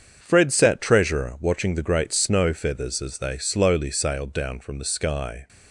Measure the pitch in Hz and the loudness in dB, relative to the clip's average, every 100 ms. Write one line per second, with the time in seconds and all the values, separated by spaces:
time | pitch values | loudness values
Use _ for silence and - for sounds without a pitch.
0 | _ - - 170 156 - 123 82 - 113 | _ -20 2 4 4 4 4 2 4 4
1 | 85 76 62 65 85 90 98 82 78 82 | 4 -2 -4 -4 -2 0 -2 -2 0 0
2 | - - - 98 85 78 78 67 62 - | 0 -2 0 2 2 0 -4 -4 -6 -6
3 | 69 - 65 67 - 104 95 85 71 - | -8 -8 -8 -6 -4 2 4 4 0 -4
4 | 78 69 69 76 67 64 - 69 67 - | -4 -4 -6 -6 -6 -8 -10 -10 -8 -4
5 | 82 71 64 60 69 _ _ | -2 -2 -6 -10 -18 _ _